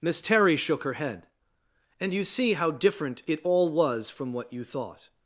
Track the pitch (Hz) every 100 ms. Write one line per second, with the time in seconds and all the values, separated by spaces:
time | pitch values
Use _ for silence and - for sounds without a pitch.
0 | 160 165 - 220 196 147 - 147 139 123
1 | 147 95 _ _ _ _ _ _ _ _
2 | 190 190 190 - 247 180 170 139 202 -
3 | 147 120 - 156 180 180 175 156 151 117
4 | 110 - 131 123 120 123 117 139 107 80
5 | - _